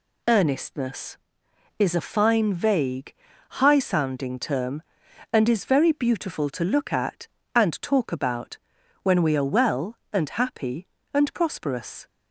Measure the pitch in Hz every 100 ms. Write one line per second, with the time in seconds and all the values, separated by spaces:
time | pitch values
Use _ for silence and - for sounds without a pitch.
0 | _ _ - 226 160 135 - - 131 -
1 | - - _ _ _ _ _ _ 190 175
2 | - 214 214 226 214 175 220 190 135 131
3 | - _ _ _ _ - 269 294 - 170
4 | 135 131 127 127 - 139 127 147 _ _
5 | _ - - 220 220 226 - 269 330 -
6 | 233 226 - - 147 - 180 285 - 135
7 | 123 _ - _ _ - 196 - - 269
8 | - 147 127 120 - - _ _ _ _
9 | 190 180 160 147 139 190 247 131 185 -
10 | _ 202 151 - 254 - 127 135 - _
11 | _ 285 294 - 330 - 147 123 - -
12 | - _ _